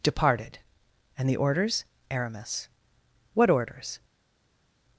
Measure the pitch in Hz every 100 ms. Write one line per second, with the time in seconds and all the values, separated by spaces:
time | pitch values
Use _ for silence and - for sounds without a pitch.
0 | 156 - 151 117 110 - _ _ _ _
1 | _ - 131 127 143 147 214 - - _
2 | _ 131 120 110 104 - - _ _ _
3 | _ _ _ 214 233 139 117 - - -
4 | _ _ _ _ _ _ _ _ _